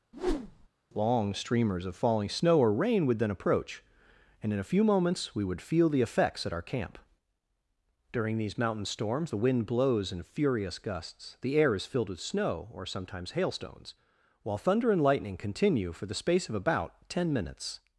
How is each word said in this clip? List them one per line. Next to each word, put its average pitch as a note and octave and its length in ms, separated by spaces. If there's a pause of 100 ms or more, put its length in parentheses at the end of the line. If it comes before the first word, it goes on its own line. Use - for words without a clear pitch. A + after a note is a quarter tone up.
(920)
Long G#2+ 380
streamers G2 540
of F2+ 100
falling A2 320
snow E3+ 300
or A#2 140
rain F3+ 340
would A#2+ 120
then G#2+ 120
approach, G2+ 520 (600)
and G#2+ 100
in G2+ 60
a G2 60
few G3 200
moments F#3 500
we G#2 100
would F2+ 180
feel E3 260
the C#3+ 140
effects - 420
at - 80
our E2+ 100
camp. - 360 (1120)
During A2 240
these G#2+ 220
mountain A2+ 260
storms B2+ 460
the - 80
wind A#2 300
blows A#2+ 440
in F2 140
furious B2 560
gusts, - 640
the C3+ 140
air D3 200
is F#2 100
filled A#2 220
with F#2+ 120
snow C3 520
or F#2 140
sometimes F#2 460
hailstones, - 600 (480)
while G#2 160
thunder A3+ 320
and F#3 120
lightning A2+ 340
continue G2+ 560
for - 140
the G2 80
space - 340
of A2+ 80
about G2+ 520
ten F3 240
minutes. E2 480 (200)